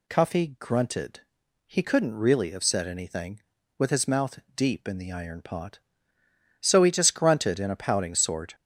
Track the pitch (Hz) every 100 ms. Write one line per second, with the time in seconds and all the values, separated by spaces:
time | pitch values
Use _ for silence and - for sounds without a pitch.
0 | _ - 165 175 165 131 - 123 123 -
1 | 64 - _ _ _ _ _ - 180 277
2 | 160 110 113 135 90 92 - 101 87 90
3 | 90 92 87 107 _ _ _ _ 135 143
4 | - 135 135 - _ - 131 98 - 92
5 | 92 87 85 82 - 85 85 - _ _
6 | _ _ _ _ _ _ - 190 180 175
7 | 165 - 165 156 104 90 98 98 - 101
8 | 87 87 - 80 82 -